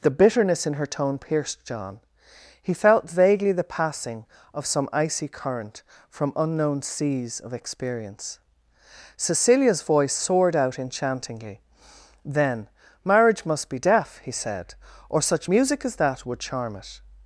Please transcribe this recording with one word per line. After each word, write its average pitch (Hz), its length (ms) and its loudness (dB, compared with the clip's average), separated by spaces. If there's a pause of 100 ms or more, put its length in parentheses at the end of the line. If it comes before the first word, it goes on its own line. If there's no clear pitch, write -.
The 151 100 4
bitterness 190 540 4
in 147 80 -2
her 143 140 -4
tone 139 320 -4
pierced - 460 -4
John. 104 340 -10 (600)
He 185 120 -4
felt 214 360 6
vaguely 196 420 4
the 175 120 -2
passing 135 640 -6 (280)
of 147 120 -8
some 139 260 -2
icy 156 360 -2
current 120 560 -8 (260)
from 143 260 -4
unknown 156 460 0
seas 135 580 -4
of 117 140 -10
experience. 117 880 -10 (760)
Cecilia's 240 680 2
voice 143 320 2
soared 180 420 2
out 131 240 0
enchantingly. 127 800 -8 (680)
'Then, 135 420 0 (380)
marriage 214 400 4
must 156 240 -4
be 135 80 -6
deaf,' 180 460 2
he 131 80 -10
said, 98 420 -8 (340)
'or 151 140 0
such 165 300 -2
music 262 360 2
as 240 120 -4
that 139 280 -2
would 123 160 -8
charm 120 380 -6
it.' - 240 -18 (240)